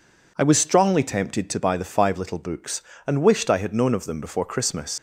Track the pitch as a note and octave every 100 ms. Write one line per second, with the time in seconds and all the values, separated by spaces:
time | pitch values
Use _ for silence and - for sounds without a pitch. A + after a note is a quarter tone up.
0 | _ _ _ - C#3+ D3+ - F3+ G3 F3+
1 | - G2+ F#2 - F#2+ G2+ F#2 F#2 F2+ -
2 | G2+ F2+ F#2 F2 F2+ D#2+ - - - -
3 | - C#3+ F3 A3 - F#2+ G#2 G#2+ B2+ G#2+
4 | - D#2+ D#2+ F2+ F2 - - E2+ E2 -